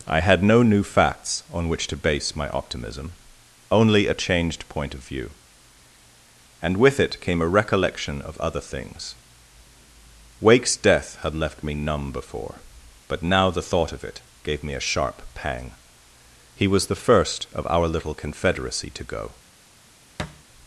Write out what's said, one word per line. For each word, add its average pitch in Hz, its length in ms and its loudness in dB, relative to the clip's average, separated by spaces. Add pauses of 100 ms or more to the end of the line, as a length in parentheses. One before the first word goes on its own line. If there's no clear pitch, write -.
I 80 120 0
had 90 220 4
no 110 220 6
new 104 200 6
facts - 680 0
on 85 180 -4
which 80 180 -2
to 80 80 -6
base 73 380 -2
my 71 160 -6
optimism, 65 640 -10 (560)
only 104 380 6
a - 60 0
changed 85 540 -2
point 71 260 -6
of 67 120 -14
view. 62 280 -10 (1300)
And 90 140 0
with 131 240 6
it - 200 0
came 85 220 0
a 82 60 0
recollection 92 760 0
of - 160 -12
other 76 220 -4
things. - 560 -12 (1200)
Wake's 120 360 6
death 85 460 2
had 78 120 -4
left 78 280 -4
me 76 120 -4
numb 73 380 -4
before, - 500 -10 (460)
but 87 140 -6
now 95 280 4
the 85 120 -4
thought 85 300 0
of 67 120 -14
it - 180 -14 (200)
gave 76 200 -6
me 73 120 -8
a 65 60 -8
sharp - 420 -4 (120)
pang. 64 400 -8 (800)
He 98 140 0
was 95 180 2
the 101 80 -2
first - 580 2
of 78 160 -6
our 85 200 2
little 80 260 -4
confederacy 73 760 -4
to - 140 -14
go. 55 280 -10 (1300)